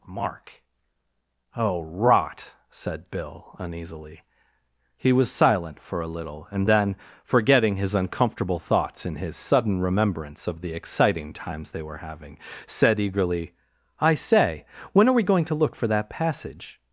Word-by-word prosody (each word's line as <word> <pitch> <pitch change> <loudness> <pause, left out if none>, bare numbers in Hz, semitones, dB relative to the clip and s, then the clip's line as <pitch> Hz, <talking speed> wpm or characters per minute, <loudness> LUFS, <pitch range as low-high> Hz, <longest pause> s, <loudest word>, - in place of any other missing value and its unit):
"Mark." - - -8 0.9
"Oh, 85 -2 -1
rot," 95 +10 +1 0.2
said - - -8
Bill - - -10
uneasily. 80 -3 -11 0.7
He 130 - +3
was 130 -3 +3
silent 85 -7 +2
for 85 - -6
a 80 - -6
little, 80 -2 -9
and 100 +1 -1
then, 105 -2 +4 0.3
forgetting 120 -4 +4
his 100 +1 -3
uncomfortable 95 -2 -1
thoughts - - -1
in - - -5
his - - -7
sudden 100 -4 +1
remembrance 90 -6 -1
of 80 -2 -5
the 90 -2 -7
exciting 80 -1 0
times 80 0 -9
they 80 - -8
were 75 0 -10
having, 75 -1 -14 0.3
said 110 -1 +3
eagerly, 90 -4 -1 0.5
"I 160 +1 +4
say, 220 +8 +3 0.3
when 205 +5 +7
are 255 - +4
we 235 -4 +3
going 185 -3 +3
to 155 0 -3
look 155 -1 0
for 115 - -2
that 105 0 0
passage?" 165 -3 -6
95 Hz, 150 wpm, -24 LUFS, 80-115 Hz, 0.9 s, when